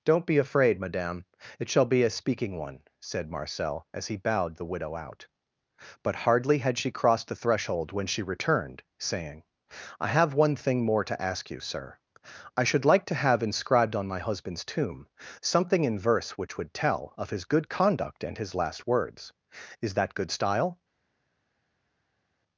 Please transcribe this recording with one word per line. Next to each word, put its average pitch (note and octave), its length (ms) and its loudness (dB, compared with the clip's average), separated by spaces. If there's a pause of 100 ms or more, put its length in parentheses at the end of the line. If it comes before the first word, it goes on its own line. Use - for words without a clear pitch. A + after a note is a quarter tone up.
Don't E3+ 200 6
be D3+ 140 4
afraid, C3 400 4
madame, F2+ 460 -4 (340)
it A#2+ 100 -4
shall C3+ 160 4
be B2 160 4
a A#2 80 4
speaking G#2 480 -2
one," C#2+ 240 -8 (180)
said E2+ 300 -6
Marcel, D#2 640 -4
as F#2+ 140 -8
he G#2+ 100 -4
bowed F#2+ 380 0
the E2+ 100 -8
widow E2 300 -6
out. - 320 -12 (760)
But - 240 -2
hardly B2 320 6
had B2 220 0
she C3+ 100 -2
crossed A2+ 380 2
the A2 80 -4
threshold G2+ 560 0
when G2 160 -2
she G#2 160 -4
returned, F2+ 580 -2 (160)
saying:" D#2+ 460 -6 (560)
I F#2 80 -2
have C#3+ 260 2
one D3+ 220 4
thing B2+ 280 0
more A2 200 2
to - 180 -4
ask F#2+ 300 -6
you, C2 80 -8
sir; - 400 -10 (580)
I B2+ 60 2
should C3 220 2
like F3+ 200 6
to E3+ 100 -2
have B2 280 2
inscribed A2+ 520 2
on G2 120 -2
my F#2+ 100 -6
husband's F#2+ 480 -6
tomb E2 420 -4 (320)
something F3+ 440 2
in A2+ 160 0
verse G#2 320 2
which - 260 -6
would E2+ 160 -8
tell F#2 420 -2
of G2+ 140 -6
his G2 160 -6
good D#3 240 0
conduct D#3+ 540 0
and F2 160 -6
his G2 160 -6
last E2 320 -2
words. A2+ 460 -2 (500)
Is G#2 100 -4
that G2 220 0
good F#2 160 -4
style?" B2 480 0 (1800)